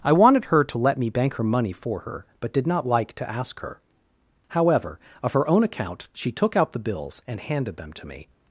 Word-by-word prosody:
I 145 - +3
wanted 240 - +8
her 155 -2 +5
to 120 - -7
let 135 +4 +2
me 120 -3 -1
bank 125 +4 0
her 115 - -3
money 110 -3 0
for 90 - -6
her, - - -11
but 120 - -7
did 135 0 +1
not 170 -6 0
like 120 -3 +1
to - - -8
ask 125 +4 -5
her. - - -11 0.7
However, 170 -1 +2 0.2
of - - -2
her 135 +2 +2
own 190 +8 +5
account 225 - -6
she - - -5
took 215 +1 0
out 160 - +3
the 125 - -5
bills 100 -11 -7
and 115 -4 -8
handed 135 -4 -4
them 80 -4 -13
to - - -13
me. - - -15
130 Hz, 235 wpm, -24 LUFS, 115-160 Hz, 0.7 s, wanted